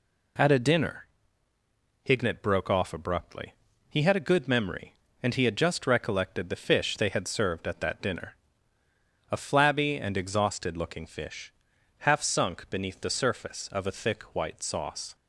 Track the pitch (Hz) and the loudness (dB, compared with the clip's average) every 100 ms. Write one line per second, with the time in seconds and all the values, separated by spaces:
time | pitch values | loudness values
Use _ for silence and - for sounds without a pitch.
0 | _ _ _ - 143 135 123 165 113 - | _ _ _ 2 6 6 4 2 0 -6
1 | - _ _ _ _ _ _ _ _ _ | -20 _ _ _ _ _ _ _ _ _
2 | - 127 117 85 107 95 - 95 90 80 | 0 2 2 -2 0 0 2 0 0 -4
3 | 80 87 - - - _ _ _ _ 151 | -4 -4 -4 -14 -14 _ _ _ _ 0
4 | 156 196 139 180 - 123 95 - - _ | 2 2 2 0 2 0 0 -6 -12 _
5 | _ _ 123 135 123 101 165 - - 120 | _ _ -2 2 0 2 0 0 2 2
6 | - 95 92 - 90 98 - 131 - - | 2 0 0 -4 -6 -8 2 2 2 0
7 | 104 107 92 - 98 82 - - 80 - | 0 0 -4 -2 -2 -2 -6 -4 -4 -2
8 | 101 87 - _ _ _ _ _ _ _ | -4 -4 -10 _ _ _ _ _ _ _
9 | _ _ _ - - 143 147 143 147 143 | _ _ _ -6 2 4 4 4 -2 -2
10 | 101 98 95 104 104 - 90 85 82 82 | -2 -2 0 2 0 0 -6 -4 -6 -8
11 | 80 - 73 - - _ _ _ _ _ | -10 -10 -10 -10 -16 _ _ _ _ _
12 | - 147 - - 110 85 - 98 95 - | 2 2 2 0 0 -2 -6 -4 -4 -4
13 | 101 - 127 - - - - 98 95 - | -4 0 0 -2 -10 -12 -6 -4 -4 -2
14 | 113 101 - 90 82 - - 87 73 - | -2 -4 -6 -4 -4 -6 -6 -4 -6 -8
15 | - - | -14 -16